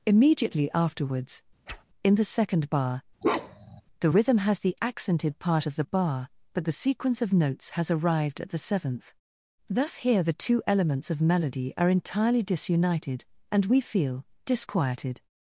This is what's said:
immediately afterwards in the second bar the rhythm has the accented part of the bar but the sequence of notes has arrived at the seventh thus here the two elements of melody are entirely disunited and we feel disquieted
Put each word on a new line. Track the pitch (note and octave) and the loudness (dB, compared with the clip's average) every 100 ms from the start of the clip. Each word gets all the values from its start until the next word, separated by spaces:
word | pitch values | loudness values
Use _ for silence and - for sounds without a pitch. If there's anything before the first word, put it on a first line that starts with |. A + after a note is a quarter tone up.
| - | 4
immediately | G#3 C#4+ D#4 A3+ D3+ C#3+ | 6 6 4 0 0 0
afterwards | E3+ E3 - C#3 C3 B2+ - _ - - - _ _ | 2 0 -2 -4 -4 -4 -8 _ -20 -18 -18 _ _
in | G3 | 2
the | G3+ | 4
second | G#3+ - G#3 E3+ D3 | 4 2 2 0 0
bar | C#3+ B2+ B2+ - _ - - - - - - _ - | 0 -2 -4 -10 _ -2 -2 -6 -20 -20 -20 _ -2
the | D#3+ | 2
rhythm | F3 A#3 A3+ | 4 4 2
has | G3 G3+ | 2 0
the | F#3 - | -2 -2
accented | A#3+ - - E3 D#3 D3 | -6 -4 -2 0 0 -4
part | F3 D#3+ D3 | 0 0 0
of | |
the | C#3+ | -4
bar | C#3+ F#3+ F3 C3 B2+ - - | -2 -2 -2 -4 -8 -16 -8
but | F#3 | -6
the | E3 | -2
sequence | D3+ C4 C4 C4 A#3+ | 0 0 -2 -2 -2
of | G#3+ | 2
notes | F#3+ D3 C3 - | 2 2 -2 -6
has | - D#3+ | -4 -2
arrived | E3 E3+ D#3+ D3+ - | 0 0 0 -2 -6
at | - | -8
the | E3 | -4
seventh | - G3 C#3 B2 - _ _ _ _ _ _ | -2 -2 -4 -6 -10 _ _ _ _ _ _
thus | G3+ C#4+ - | -4 -2 -2
here | B3+ G#3+ | 0 2
the | E3 | 0
two | D#3+ - A#3+ - | -2 0 0 2
elements | G3+ E3 C3+ - | 0 2 0 -4
of | D3+ | 0
melody | D#3+ F3 D3+ B2+ B2+ - | 2 2 0 -4 -8 0
are | F3 | 2
entirely | F#3 - G3+ A3 A#3+ | 2 0 -2 0 0
disunited | G3 F3 - E3+ F3+ E3+ - B2+ - - _ | 0 -4 0 0 2 0 -4 -8 -10 -20 _
and | G3+ | -2
we | F#3+ C4 | 2 0
feel | - G3+ C#3 B2+ - _ | 0 -2 -2 -4 -12 _
disquieted | - B3 - F#3 C3+ B2 B2+ B2+ _ _ | -4 -4 -2 -2 -2 -2 -6 -8 _ _